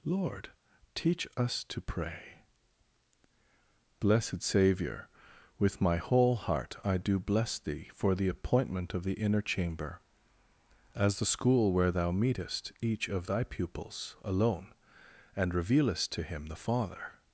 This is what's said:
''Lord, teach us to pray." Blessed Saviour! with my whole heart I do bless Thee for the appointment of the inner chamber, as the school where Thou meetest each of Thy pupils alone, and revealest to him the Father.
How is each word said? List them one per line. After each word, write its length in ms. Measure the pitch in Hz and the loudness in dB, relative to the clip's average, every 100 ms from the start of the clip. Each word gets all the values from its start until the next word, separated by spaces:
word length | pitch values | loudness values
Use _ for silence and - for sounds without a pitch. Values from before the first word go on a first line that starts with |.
''Lord, 440 | - 190 175 - - _ _ _ _ | -2 -2 -2 -6 -12 _ _ _ _
teach 320 | - 165 175 - - | -2 0 0 -4 -2
us 260 | 120 - | -2 -2
to 140 | - - | -6 -8
pray." 680 | - - 80 80 - - _ _ _ _ _ _ _ _ _ _ _ _ _ _ _ _ | -4 -4 -6 -8 -14 -20 _ _ _ _ _ _ _ _ _ _ _ _ _ _ _ _
Blessed 420 | 98 110 - 90 | 4 4 2 -6
Saviour! 680 | - 104 95 92 76 53 - _ - - - _ | 0 4 4 4 -4 -6 -14 _ -20 -20 -20 _
with 200 | 101 - | 0 2
my 180 | 90 85 | 2 2
whole 400 | - 127 123 120 | 2 4 4 2
heart 420 | - 76 - - | 0 -2 -4 -6
I 140 | 104 92 | -2 0
do 240 | 98 95 | 2 0
bless 380 | - 104 113 - | 2 0 0 -6
Thee 300 | - 76 - | -6 -8 -10
for 220 | - 101 | -2 0
the 160 | 95 95 | 2 0
appointment 640 | 85 - 123 135 92 87 | -2 0 0 0 -4 -4
of 100 | 90 | -4
the 160 | 92 95 | -4 -2
inner 220 | 107 107 | 0 0
chamber, 580 | - - 87 80 78 - _ _ _ _ _ _ _ _ _ | 0 -2 -2 -4 -8 -10 _ _ _ _ _ _ _ _ _
as 240 | - 101 101 | 0 0 2
the 80 | 104 | -2
school 460 | - 123 127 107 | 2 4 6 6
where 200 | 90 90 | 4 4
Thou 200 | 87 87 | 2 0
meetest 600 | 92 123 120 - - - _ | 2 2 0 -4 -8 -10 _
each 300 | 117 107 - | -2 -2 -2
of 160 | 98 90 | -2 -2
Thy 180 | 113 | -2
pupils 720 | 120 - 87 - 82 - - - | -2 -4 -4 -4 -10 -10 -12 -10
alone, 480 | - 95 113 87 95 - _ - - - - - | -4 2 2 0 -8 -20 _ -20 -20 -20 -12 -2
and 160 | 90 | 0
revealest 560 | 87 87 135 135 87 - | 0 2 4 4 0 -4
to 100 | - | -4
him 240 | 78 82 78 | -6 -8 -8
the 100 | 80 | -8
Father. 640 | - 120 98 85 - - _ | -2 -2 -2 -6 -14 -16 _